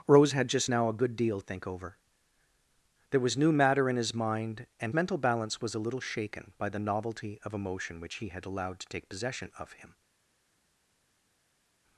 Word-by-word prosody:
Rose 145 0 +11
had 130 -3 +2
just 130 +1 +2
now 115 -2 +3
a - - -1
good 120 0 0
deal 110 -4 0
think 95 0 -10
over. 90 0 -9 1.1
There 135 - +4
was 125 0 +2
new 155 +3 +6
matter 135 -2 +6
in 125 - +1
his 120 0 +1
mind, 110 +1 -3
and 115 -1 -3
mental 180 +3 +2
balance 115 -5 +1
was 115 -4 -3
a 115 - -3
little 120 +4 -3
shaken 105 -4 -6
by 105 - -2
the 105 +1 -6
novelty 105 +1 -3
of 105 - -9
emotion 95 -4 -6
which 85 - -8
he 110 - -8
had 95 +2 -11
allowed 95 -1 -6
to - - -8
take - - -9
possession - - -6
of - - -12
him. - - -21
110 Hz, 185 wpm, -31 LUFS, 100-125 Hz, 1.1 s, Rose